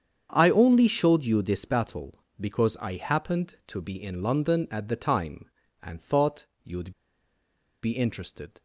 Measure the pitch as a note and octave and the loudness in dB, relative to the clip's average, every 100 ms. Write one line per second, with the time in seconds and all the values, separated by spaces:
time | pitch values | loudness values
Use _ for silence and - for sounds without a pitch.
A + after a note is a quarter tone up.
0 | _ _ _ - F3 F#3 B3+ B3 A#3 - | _ _ _ 4 6 6 6 6 4 4
1 | E3 E3 B2 G#2+ G2 G2 - B2 A2 E2+ | 4 4 2 0 2 -2 0 -2 -2 -8
2 | C#2 _ _ - G2+ A2 A2+ - G#2 F#2 | -12 _ _ -10 -6 0 0 -2 -8 -8
3 | - D3+ - F3 F3 _ - G2 E2+ F#2+ | -4 -4 -2 -6 -6 _ -12 -10 -8 -10
4 | G2 F2+ G2+ C#3+ D3+ E3+ D#3+ G#2+ G#2+ A#2 | -8 -4 -2 -2 0 -2 -2 -8 -6 -6
5 | - A#2+ E2 C#2+ - _ _ _ F#2 E2+ | -2 -2 -4 -12 -20 _ _ _ -14 -14
6 | _ C#3+ D3 D3 - _ - F2 F2 - | _ 0 0 -4 -20 _ -12 -10 -10 -16
7 | _ _ _ _ _ _ _ _ A2+ A#2 | _ _ _ _ _ _ _ _ -6 -2
8 | A#2+ - F2+ - D#2 _ | -4 -4 -14 -14 -16 _